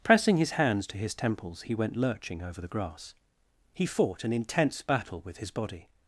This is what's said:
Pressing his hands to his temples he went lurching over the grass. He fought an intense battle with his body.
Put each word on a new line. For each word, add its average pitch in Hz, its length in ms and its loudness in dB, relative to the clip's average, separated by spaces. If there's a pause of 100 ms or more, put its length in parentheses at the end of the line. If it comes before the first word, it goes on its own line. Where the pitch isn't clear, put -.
Pressing 220 340 8
his 160 140 2
hands 107 360 2
to - 100 -10
his 104 160 -4
temples 98 500 -4
he 120 120 -2
went 107 200 -2
lurching 110 460 -4
over 87 180 -10
the 87 80 -10
grass. 87 460 -8 (600)
He 180 120 0
fought 127 360 0
an 117 100 0
intense 120 480 0
battle 98 400 -2
with 87 180 -12
his 98 120 -8
body. 98 380 -8 (180)